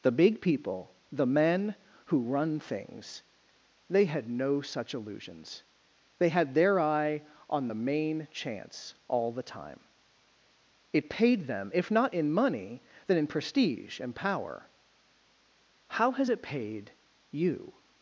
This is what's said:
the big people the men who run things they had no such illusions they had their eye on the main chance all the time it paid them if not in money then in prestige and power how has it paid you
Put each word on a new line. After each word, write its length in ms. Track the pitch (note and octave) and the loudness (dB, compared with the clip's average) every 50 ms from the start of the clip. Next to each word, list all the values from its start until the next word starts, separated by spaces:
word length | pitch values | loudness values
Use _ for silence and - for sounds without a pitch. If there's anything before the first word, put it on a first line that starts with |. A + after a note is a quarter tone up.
the 100 | - C3 | 2 2
big 300 | A#2+ C3 E3+ G#3+ G#3+ - | 6 6 6 6 6 4
people 520 | - F#3 D3 B2+ - G2 F#2 F#2 F2 - _ _ _ _ | 2 2 2 2 0 -4 -6 -6 -8 -12 _ _ _ _
the 160 | D3 C3+ C#3+ | -2 0 0
men 480 | B2 C3+ D3+ D3+ E3 F3 F#3 G3+ G#3+ G3+ - _ _ - - _ | 2 4 4 4 4 2 2 -2 -4 -6 -10 _ _ -20 -20 _
who 140 | - E3 C3+ | 0 0 0
run 380 | A#2 A#2 C3+ C#3 D#3 D#3+ D#3 D3+ | 0 0 -2 0 0 -2 -2 -4
things 640 | - - A#2 G2 - - - A2 G#2 - - - _ _ _ _ _ _ _ _ _ _ _ _ _ | -6 -6 -8 -8 -8 -10 -16 -16 -16 -16 -16 -18 _ _ _ _ _ _ _ _ _ _ _ _ _
they 180 | _ F3 G3 G#3 | _ 4 4 4
had 240 | E3 D3+ D#3 A2+ A#2 | 4 2 -4 -4 -4
no 320 | A#2+ A#2+ C3 C#3 C#3+ C#3+ | -2 -2 0 0 0 0
such 320 | C#3 - - C3+ A#2 - - | -2 -4 -6 -8 -6 -6 -8
illusions 680 | B2 G#2+ G#2+ G2+ G#2 - - F2+ D#2+ D#2 - - - _ _ _ _ _ _ _ _ _ _ _ | -8 -8 -8 -10 -12 -12 -14 -16 -18 -16 -16 -18 -18 _ _ _ _ _ _ _ _ _ _ _
they 120 | _ F3+ E3+ | _ 2 4
had 260 | D3 F3+ E3 C#3 C3 | 4 2 0 4 4
their 240 | D#3 F3 G3 G3+ F#3 | 4 6 6 4 4
eye 420 | D#3 D3+ D3+ D3+ D3+ D3+ D3+ D3 D3+ - - - - | 2 2 2 2 0 0 -2 -4 -8 -14 -20 -20 -6
on 220 | - - D3 C3 | -4 -2 -2 -2
the 80 | A#2+ A2 | -2 -2
main 540 | A2 A2+ C3+ C#3+ D3+ D#3 D#3 D#3 D#3 D#3 - | -2 -2 0 0 0 0 -2 -2 -4 -6 -10
chance 600 | - - - C#3+ A2 G2 - - - - - - - _ _ - | -12 -8 -8 -8 -8 -8 -12 -14 -16 -16 -16 -18 -18 _ _ -2
all 240 | - A#2+ A#2 A#2+ A#2 | -2 0 0 -2 -4
the 100 | B2+ - | -6 -10
time 380 | - - - C#2+ D2 C2+ - _ _ _ _ _ _ _ _ _ _ _ _ _ _ _ _ _ _ _ _ _ _ - | -10 -12 -14 -14 -14 -16 -18 _ _ _ _ _ _ _ _ _ _ _ _ _ _ _ _ _ _ _ _ _ _ 0
it 160 | D#3 - - | 0 0 0
paid 380 | - - A3 A#3+ B3 G3+ D#3 | 2 4 6 6 6 4 0
them 220 | B2+ A#2 G2 G2 G2+ - | -4 -4 -4 -6 -2 -2
if 180 | F3+ F3 - | -2 0 2
not 220 | G#3+ A3+ B3+ C4 - | 2 2 2 2 0
in 180 | F3 D#3 D3 | 0 0 2
money 500 | D#3 F#3+ C4 C4 D#3 A2 F#2 G2+ A#2+ C3+ _ _ - - - | 2 2 2 2 0 -2 -6 -10 -12 -14 _ _ -20 -14 0
then 100 | - F#3 | 2 2
in 100 | E3 D3 | 2 2
prestige 720 | D3 - D#3 C#3 - - C#4 B3+ E3+ A#2 F2+ F#2 F#2+ - - | 0 -2 -4 -4 0 2 2 2 2 2 -2 -8 -12 -10 -8
and 160 | B2+ B2 A#2 | -8 -8 -8
power 540 | - - G3 G3 C#3 F#2+ F2 B1 G1+ - - _ _ _ _ _ _ _ _ _ _ _ _ _ _ _ _ _ _ _ _ _ _ _ | -4 -4 -4 -2 -2 -6 -8 -10 -12 -14 -20 _ _ _ _ _ _ _ _ _ _ _ _ _ _ _ _ _ _ _ _ _ _ _
how 240 | _ - - A3+ C4 B3+ | _ 0 2 2 2 2
has 180 | C4 C4+ B3 | 2 0 0
it 140 | A#3 G3 - | 0 -2 -4
paid 480 | - C#3+ C#3 A2+ G#2 A2 G#2 G2+ - - _ _ _ _ _ _ _ | -8 -6 -6 -6 -6 -8 -8 -10 -14 -20 _ _ _ _ _ _ _
you 420 | - C#3+ E3+ F3+ B2+ - - - - _ _ _ _ _ | -4 0 0 0 0 -2 -8 -16 -18 _ _ _ _ _